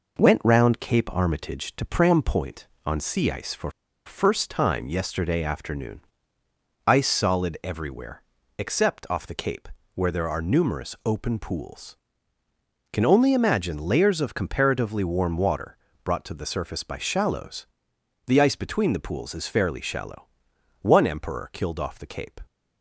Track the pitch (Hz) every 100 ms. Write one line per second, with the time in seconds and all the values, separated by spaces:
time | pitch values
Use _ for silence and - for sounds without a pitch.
0 | _ - 175 220 117 117 120 113 - 120
1 | - 92 90 76 - 69 - - - -
2 | 175 170 - 92 69 - - _ - 78
3 | - 196 127 65 - - 78 - _ _
4 | - - 196 220 - - 123 62 60 87
5 | - - 87 85 76 73 - 71 60 50
6 | _ _ _ _ _ _ _ _ - 131
7 | 135 - 98 92 90 78 87 80 76 60
8 | 58 - _ _ _ - - - 214 -
9 | - 87 - - - - - - _ -
10 | 90 85 82 80 82 139 156 73 - -
11 | 113 110 127 113 - 85 50 - - -
12 | _ _ _ _ _ _ _ _ _ -
13 | 117 208 269 262 226 110 87 76 80 127
14 | 202 165 139 - 95 - 139 127 110 107
15 | 90 90 87 85 95 73 - _ _ _
16 | - 85 - 76 76 95 85 80 - 69
17 | - 185 202 78 - - - _ _ _
18 | _ _ - 131 143 - - - 202 90
19 | - 71 58 82 - 110 90 65 - -
20 | 50 - _ _ _ _ _ _ 98 175
21 | 123 78 - 64 50 - 87 78 67 -
22 | - - - - - _ _ _